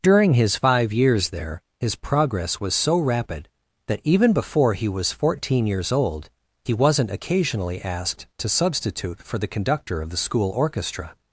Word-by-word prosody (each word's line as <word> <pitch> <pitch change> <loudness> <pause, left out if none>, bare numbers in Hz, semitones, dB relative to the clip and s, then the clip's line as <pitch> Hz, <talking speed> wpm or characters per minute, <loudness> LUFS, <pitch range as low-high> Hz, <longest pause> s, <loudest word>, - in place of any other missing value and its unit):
During 195 -2 +6
his 115 -5 +4
five 125 -4 +3
years 115 -6 +3
there 80 -1 -9 0.2
his 115 -5 -2
progress 110 - -1
was 95 -2 -3
so 160 +3 +4
rapid 120 - -3 0.4
that 105 - -2
even 195 +10 +5
before 145 - +2
he 110 +3 -4
was 95 -4 -1
fourteen 130 -6 -1
years 95 -2 -2
old 85 - -1 0.3
he - - -2
wasn't 135 -2 +3
occasionally 100 - -2
asked 90 -2 -4
to - - -4
substitute 110 - 0
for - - -6
the - - -3
conductor 105 - -3
of 80 - -8
the 90 - -9
school 95 +3 +1
orchestra. 155 +8 -4
115 Hz, 165 wpm, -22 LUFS, 95-145 Hz, 0.4 s, During